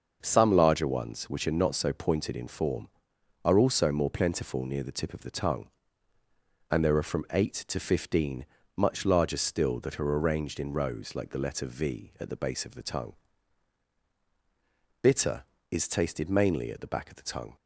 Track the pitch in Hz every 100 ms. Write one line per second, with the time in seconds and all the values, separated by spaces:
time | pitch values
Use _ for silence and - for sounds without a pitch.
0 | _ _ - 117 110 92 80 80 76 64
1 | 57 57 - 71 - 80 90 71 71 71
2 | - 78 - 65 60 - 76 60 53 _
3 | _ _ _ _ 82 98 127 - 78 73
4 | 71 - 90 85 - 65 64 69 65 -
5 | - - - - 90 60 50 _ _ _
6 | _ _ _ _ _ _ _ 82 78 76
7 | 73 82 - 92 - - - - - 90
8 | - 87 73 64 - _ _ - 101 -
9 | 98 90 80 73 - - 69 60 69 -
10 | 73 73 80 78 73 - 71 71 67 55
11 | - 65 - 65 69 - 65 62 76 57
12 | 52 _ - 64 67 64 - - - 69
13 | 55 - _ _ _ _ _ _ _ _
14 | _ _ _ _ _ _ _ _ _ _
15 | 127 135 - 58 - _ _ 85 - -
16 | 85 - 80 98 101 76 58 53 - 62
17 | - - - 67 55 57